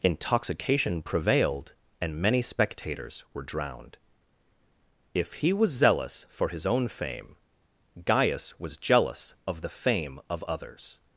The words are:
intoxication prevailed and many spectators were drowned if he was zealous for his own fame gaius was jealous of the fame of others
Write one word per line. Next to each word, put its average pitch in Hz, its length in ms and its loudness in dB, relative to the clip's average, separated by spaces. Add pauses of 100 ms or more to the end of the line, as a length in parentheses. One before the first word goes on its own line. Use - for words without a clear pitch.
intoxication 92 1000 2
prevailed 82 720 0 (260)
and 80 160 -4
many 110 240 2
spectators - 800 -4 (120)
were 69 80 -6
drowned 67 540 -6 (1160)
if 85 200 -2
he 175 200 0
was 202 160 4
zealous 113 580 2
for - 220 -2
his 82 160 -6
own 120 220 2
fame 64 480 -8 (720)
gaius 107 540 2
was 76 200 -8
jealous 104 560 4 (100)
of 82 160 -4
the - 80 -6
fame 78 580 -2
of - 200 -4
others - 540 -8 (160)